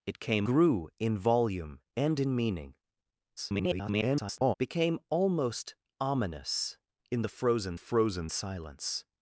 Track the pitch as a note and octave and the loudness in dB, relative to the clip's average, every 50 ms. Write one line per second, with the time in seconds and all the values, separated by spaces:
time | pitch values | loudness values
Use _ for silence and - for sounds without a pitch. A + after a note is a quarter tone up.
0 | _ - - - - - A2+ G#2 G#2 A#2 B2+ D3+ E3+ E3+ B2 F#2 D#2+ D#2 _ _ | _ -10 -10 -8 -2 0 2 2 2 2 4 4 6 4 4 2 -2 -6 _ _
1 | A2 A2+ A2 G2+ F#2 A#2 A#2 A#2+ A#2+ A2 F#2+ F2+ D#2+ D2+ C#2+ C2 _ _ _ A#2 | 0 0 0 2 4 4 4 4 4 2 0 -4 -6 -8 -12 -16 _ _ _ 0
2 | C#3 D#3 D#3+ C#3 C#3 C#3 C3 A#2+ A#2 A2+ F#2+ D#2+ C#2+ C2+ - _ _ _ _ _ | 0 0 2 0 0 0 0 2 0 0 0 -2 -6 -12 -16 _ _ _ _ _
3 | _ _ _ _ _ _ _ - - - G2+ G2+ F#2 F3+ F3 F#2 G2+ G#2 G2+ G#2 | _ _ _ _ _ _ _ -14 -6 -2 -2 0 0 0 0 -2 -2 -2 0 0
4 | G#2 B2 C#3+ D3 G#2+ G2+ - - B2+ B2+ G2+ _ C3 - - E3+ E3 E3+ E3 - | 2 2 0 0 -2 -4 -2 0 0 0 2 _ -4 -4 0 0 0 0 0 -4
5 | _ _ D#3 E3+ F#3+ G3 F3+ D#3+ C3+ A#2+ A2+ - - - - _ _ _ _ _ | _ _ 0 0 2 2 2 2 0 0 -2 -6 -10 -12 -16 _ _ _ _ _
6 | C3+ C3+ C#3 C3 G#2+ F2+ D#2+ C#2+ C#2 - - - - - - _ _ _ _ _ | -2 0 0 0 0 -2 -4 -8 -6 -6 -4 -4 -6 -6 -10 _ _ _ _ _
7 | _ _ B2 A#2+ A2 G2+ - - B2+ B2 A#2+ A#2 F#2+ F#2+ E2+ E2+ - - A#2+ A2+ | _ _ -2 -2 -2 -4 -4 0 2 2 2 2 0 -2 -6 -8 -6 0 2 4
8 | A2 A2 F2+ F2+ E2 D#2+ - - - G2 F#2+ F2+ D#2+ D2+ C#2 - - - - - | 4 4 0 -2 -4 -4 -6 -6 -6 -6 -6 -8 -8 -10 -12 -10 -10 -8 -8 -8
9 | - _ _ _ | -10 _ _ _